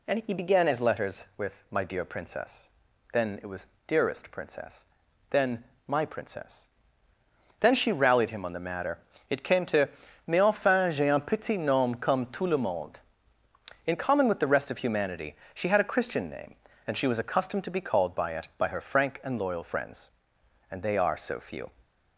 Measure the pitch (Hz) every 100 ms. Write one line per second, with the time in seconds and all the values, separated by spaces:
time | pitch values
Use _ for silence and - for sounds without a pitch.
0 | - 208 220 180 165 190 170 120 120 107
1 | 98 90 - - 98 - _ 98 90 92
2 | 85 - 87 - - - - _ _ _
3 | _ 117 110 101 104 95 - _ - 156
4 | 113 73 - - 78 - - - _ _
5 | _ _ _ 147 127 117 - _ - 143
6 | 151 - - - - - - _ _ _
7 | _ _ _ _ _ _ 226 262 247 156
8 | 135 127 110 107 90 87 90 90 87 85
9 | _ - _ 135 - 185 175 156 143 -
10 | - - - 170 208 208 202 190 180 143
11 | 143 147 - 214 - 202 151 135 123 123
12 | - 135 120 - 180 147 107 85 69 -
13 | _ _ _ _ _ _ - - - 165
14 | - 285 254 196 139 139 - 120 123 107
15 | 98 87 76 - - - 180 202 208 -
16 | 233 131 85 71 - - _ _ - 107
17 | 135 113 - 190 - 202 185 185 - 104
18 | 90 87 85 82 - _ 87 87 - 135
19 | 139 - 135 120 95 87 - 80 55 -
20 | - _ _ _ _ _ _ 95 107 101
21 | 87 76 - 64 - 69 60 _ _ _
22 | _